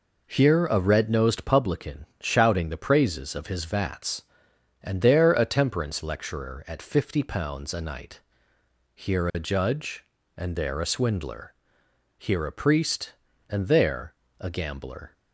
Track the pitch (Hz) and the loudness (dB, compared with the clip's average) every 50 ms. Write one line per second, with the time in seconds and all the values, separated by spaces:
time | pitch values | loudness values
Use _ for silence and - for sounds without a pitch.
0 | _ _ _ _ _ _ - - 135 147 156 170 175 - 110 98 90 98 107 110 | _ _ _ _ _ _ 2 4 6 6 6 4 2 2 2 2 4 6 4 4
1 | 110 110 110 113 113 113 113 - - - 135 139 127 98 82 - - 76 67 73 | 4 4 2 4 4 2 2 0 0 2 2 2 4 2 -4 -4 -6 -12 -12 -12
2 | 73 _ _ _ - - - 120 113 117 101 90 85 78 80 - - - 139 151 | -16 _ _ _ -6 0 4 4 6 6 4 2 0 -2 -6 -8 2 4 4 4
3 | 139 101 80 67 69 - - 71 - - 101 90 80 80 - 101 98 76 - - | 4 2 0 -6 -8 -6 -8 -8 -6 -4 -6 -6 -4 -4 -2 -2 -2 -4 -6 -8
4 | - - - - _ _ _ _ _ _ _ _ _ _ _ _ - - 98 92 | -6 -6 -6 -6 _ _ _ _ _ _ _ _ _ _ _ _ -8 -6 -4 4
5 | 98 120 139 156 165 165 170 - 117 - - 139 143 127 - 87 76 73 - - | 4 6 6 6 6 4 4 2 0 2 2 0 0 0 0 -4 -4 -4 -6 -6
6 | - 78 76 - - - - 73 65 65 65 67 - - 82 - - - - 147 | -4 -6 -6 -6 -8 -8 -8 -8 -8 -8 -12 -12 -10 -10 -12 -12 -12 -2 -2 -2
7 | - - - 151 135 - - 101 82 73 71 71 71 - - 85 82 78 71 65 | -2 0 -4 -4 -4 -2 -4 -4 -4 -4 -6 -8 -8 -6 -6 -6 -6 -6 -8 -10
8 | - - - - _ _ _ _ _ _ _ _ _ _ _ _ _ _ _ _ | -12 -16 -18 -20 _ _ _ _ _ _ _ _ _ _ _ _ _ _ _ _
9 | - - 95 92 87 87 - 85 80 - 98 95 92 107 135 151 - - - - | -4 -2 0 0 0 0 -2 -4 -4 0 0 2 2 2 0 -2 -6 -10 -12 -14
10 | _ _ _ _ _ _ _ - 90 90 85 82 78 69 67 76 82 - - - | _ _ _ _ _ _ _ -8 -6 -4 -4 -2 -4 -2 -2 -4 -2 -4 -2 0
11 | 127 117 107 90 78 65 55 - - - _ _ _ _ _ _ _ _ _ _ | 0 0 0 -2 -4 -6 -10 -12 -16 -18 _ _ _ _ _ _ _ _ _ _
12 | _ _ _ _ - - 98 85 78 71 - - - 143 151 156 160 - - - | _ _ _ _ -2 -2 -2 0 -2 -4 -8 0 2 2 2 4 2 -2 -4 -6
13 | - - _ _ _ _ _ _ _ _ 104 101 95 92 151 165 113 78 67 62 | -8 -14 _ _ _ _ _ _ _ _ -4 -4 0 2 4 4 4 2 0 -4
14 | 67 - _ _ _ _ _ _ - 90 82 92 82 73 71 67 64 65 62 - | -10 -14 _ _ _ _ _ _ -8 -6 -4 -4 -6 -6 -6 -8 -10 -12 -12 -14
15 | - - _ _ _ _ | -14 -18 _ _ _ _